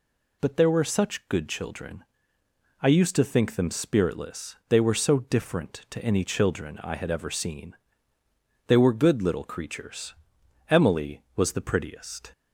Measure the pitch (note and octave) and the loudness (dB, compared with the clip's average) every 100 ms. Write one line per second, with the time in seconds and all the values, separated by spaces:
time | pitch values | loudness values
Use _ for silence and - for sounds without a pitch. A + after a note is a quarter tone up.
0 | _ _ _ _ C#3 - E3 E3 D3+ - | _ _ _ _ -4 2 2 2 0 -2
1 | G#3 - _ F#2 D2+ - - - C#2 E2+ | -2 -4 _ -4 -4 -10 -10 -12 -16 -16
2 | _ _ _ _ _ _ _ _ C#3 D#3+ | _ _ _ _ _ _ _ _ 4 4
3 | F3+ - C3 C3+ G#2+ - E2+ - - A2 | 4 2 2 2 0 -2 -4 -6 0 2
4 | F2 - D#2 - - - _ A#2 A2+ G#2+ | 2 -2 -12 -14 -18 -20 _ 4 4 0
5 | - C#3 B2 A#2+ - F#2 D#2 - _ - | 2 0 2 -2 -2 -8 -8 -18 _ -6
6 | A2+ G2 F2 - G2+ E2 D2+ E2+ F2 D#2+ | 0 0 0 0 0 0 -12 -12 -10 -8
7 | E2+ E2 D#2+ - F2+ D2 E2 - _ _ | -4 -6 -6 -8 -8 -10 -16 -20 _ _
8 | _ _ _ _ _ _ - B2 B2+ A2 | _ _ _ _ _ _ 2 4 4 4
9 | D3+ C3+ F2+ C#2+ C#2 - D#2 - - - | 2 4 0 -2 -8 -10 -10 -12 -14 -16
10 | - - _ _ _ _ _ D#3+ B2+ E2 | -16 -18 _ _ _ _ _ 4 4 2
11 | D2 C#2 _ - F#2 - - F#2 - - | -4 -12 _ -2 0 -2 -2 -4 -4 -14
12 | - - - _ _ | -16 -18 -18 _ _